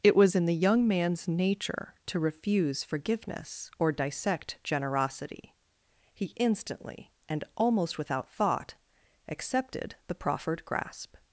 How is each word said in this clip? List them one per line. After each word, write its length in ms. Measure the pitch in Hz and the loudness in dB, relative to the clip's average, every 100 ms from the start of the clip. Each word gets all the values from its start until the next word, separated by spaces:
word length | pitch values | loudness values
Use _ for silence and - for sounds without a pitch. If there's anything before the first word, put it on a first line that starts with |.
It 120 | 208 | 8
was 200 | 190 196 | 8 6
in 100 | 185 | 6
the 100 | 170 | 2
young 320 | 165 185 233 233 | 2 4 4 4
man's 400 | 185 175 175 - | 2 2 0 -2
nature 640 | 170 185 202 - - - _ - | 0 2 0 -4 -6 -8 _ -6
to 120 | 175 | 0
refuse 640 | 160 156 208 202 156 135 | 0 0 0 2 2 -2
forgiveness 840 | - 151 151 220 - - - - - - | -4 -4 -2 -2 -4 -10 -10 -14 -16 0
or 140 | 160 | 0
dissect 680 | 143 139 - 202 170 - - | 2 -4 -2 -2 -2 -6 -12
generosity. 920 | - 147 139 135 135 - 147 - - _ _ _ _ _ _ | -4 -2 0 0 0 -4 -12 -12 -18 _ _ _ _ _ _
He 200 | - 196 - | -8 -8 0
instantly, 760 | 240 208 - - - - - _ - | 0 0 -4 -10 -10 -14 -18 _ -6
and 140 | 151 - | -6 -4
almost 420 | - 233 226 165 - | 0 2 2 0 -4
without 320 | 147 135 - | -4 -4 -4
thought, 460 | - 202 127 - - _ _ _ _ - | -2 0 0 -4 -18 _ _ _ _ -12
accepted 680 | 151 - 254 262 - - - - | -10 -2 -2 -2 -8 -8 -12 -10
the 80 | |
proffered 480 | 175 - 143 - 165 | -4 -4 -4 -4 -6
grasp. 520 | - - - - - - _ | -4 -6 -6 -12 -18 -20 _